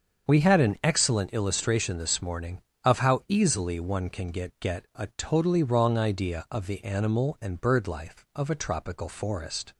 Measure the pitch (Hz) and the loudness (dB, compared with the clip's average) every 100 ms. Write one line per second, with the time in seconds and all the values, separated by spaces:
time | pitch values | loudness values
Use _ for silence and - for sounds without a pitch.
0 | _ _ - 151 170 190 117 98 156 - | _ _ 2 4 6 6 4 2 0 2
1 | - 110 92 113 98 - - 113 - 87 | 2 2 0 -2 -2 0 0 0 0 -4
2 | 82 - 87 85 85 90 _ _ 127 123 | -4 -4 -4 -6 -6 -10 _ _ 2 4
3 | 131 131 - 202 190 104 87 85 87 98 | 2 0 2 2 2 2 -2 -2 -2 -2
4 | 90 - 90 87 90 _ - 98 _ - | -2 -6 -6 -6 -8 _ -4 -4 _ -10
5 | 104 - - 160 170 175 135 120 117 117 | -10 -8 0 0 2 2 2 4 4 4
6 | 110 101 92 82 - 120 92 98 101 98 | 0 0 -2 -4 -6 -6 -4 -6 -4 -2
7 | 107 110 139 - 104 87 120 127 98 78 | 0 0 0 -4 -8 -4 0 0 0 -8
8 | 78 - _ - 143 156 - 78 - - | -10 -18 _ -6 -4 -4 -2 -4 -4 -8
9 | 82 - 101 95 80 - - | -10 -6 -4 -4 -6 -10 -10